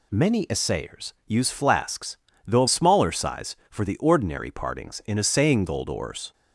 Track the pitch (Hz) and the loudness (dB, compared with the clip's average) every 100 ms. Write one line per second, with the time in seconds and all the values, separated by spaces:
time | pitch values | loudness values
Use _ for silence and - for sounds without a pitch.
0 | _ 101 180 233 - 113 - 87 - - | _ 2 2 2 0 -2 0 -2 -4 -14
1 | - _ _ 110 123 - 139 98 - - | -16 _ _ 0 0 0 2 2 0 -10
2 | - - _ _ - 120 127 - 170 196 | -10 -14 _ _ 0 2 4 4 4 4
3 | 92 - 73 62 - - _ - 98 - | 2 0 -6 -6 -12 -14 _ -6 -4 0
4 | 151 170 95 69 - - 64 127 - - | 2 4 2 -4 -8 -6 -8 -8 -12 -12
5 | - 104 104 - 151 123 85 69 65 58 | -4 -2 0 2 2 2 0 -2 -4 -6
6 | 53 - - _ _ | -8 -10 -14 _ _